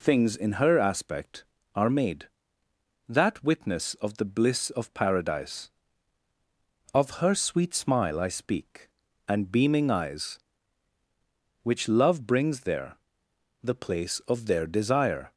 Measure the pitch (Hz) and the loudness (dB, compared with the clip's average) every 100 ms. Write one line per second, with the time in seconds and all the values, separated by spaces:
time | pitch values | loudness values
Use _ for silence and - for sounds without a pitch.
0 | - 135 117 110 107 101 147 165 98 92 | 4 4 2 0 -4 2 4 4 2 0
1 | - 71 - - _ _ _ - 110 139 | -6 -8 -8 -20 _ _ _ 0 2 2
2 | 117 76 - _ _ _ _ _ _ _ | 0 -4 -14 _ _ _ _ _ _ _
3 | - 120 196 - 147 160 - 85 - - | -2 2 2 0 0 0 0 -4 -4 -6
4 | 107 104 101 101 120 127 - - 117 - | -6 -4 -4 2 2 2 -4 -6 -8 -2
5 | 101 92 85 73 69 - - _ _ _ | 0 0 -2 -6 -8 -12 -14 _ _ _
6 | _ _ _ _ _ _ _ _ _ 135 | _ _ _ _ _ _ _ _ _ 0
7 | 135 - 175 202 - 175 175 - - 127 | 0 0 0 0 0 0 -2 -2 0 0
8 | 90 78 92 - - 92 - - - _ | 0 -2 -4 -6 -4 -6 -6 -20 -20 _
9 | _ _ - 104 95 117 139 151 143 95 | _ _ -2 -2 0 2 2 2 2 0
10 | 76 76 - - _ _ _ _ _ _ | -2 -8 -12 -14 _ _ _ _ _ _
11 | _ _ _ _ _ _ 120 120 - 110 | _ _ _ _ _ _ -2 -2 2 4
12 | 143 170 107 123 151 135 92 76 67 - | 4 2 0 0 0 -2 -4 -4 -6 -16
13 | _ _ _ _ _ _ 117 123 - 85 | _ _ _ _ _ _ -6 -6 -4 -4
14 | 85 - - 123 110 87 80 98 104 135 | -4 -8 -4 -4 0 0 0 -2 0 0
15 | 127 73 65 | 0 -2 -8